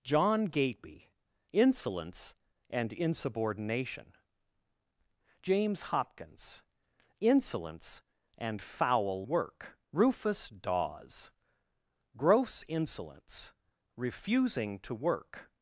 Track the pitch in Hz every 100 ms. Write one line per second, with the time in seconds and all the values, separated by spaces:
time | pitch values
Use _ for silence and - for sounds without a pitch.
0 | - 151 190 220 208 147 135 113 80 78
1 | _ _ _ _ _ 196 262 254 117 90
2 | 82 - - - _ _ _ 123 113 110
3 | 165 160 143 113 110 104 107 117 127 -
4 | - _ _ _ _ _ _ _ _ _
5 | _ _ _ _ 185 196 214 196 - 143
6 | 123 - 80 - - - _ _ _ _
7 | _ _ 220 269 - 101 82 80 - -
8 | _ _ _ - 113 107 - - 135 120
9 | 98 95 101 160 90 _ - _ _ 147
10 | 247 - 214 202 - 95 - 90 76 78
11 | - - - _ _ _ _ _ _ _
12 | _ 110 151 226 247 - - 160 156 -
13 | 82 69 _ - - _ _ _ _ -
14 | 123 - - 254 254 131 107 101 - 113
15 | 156 98 - - - _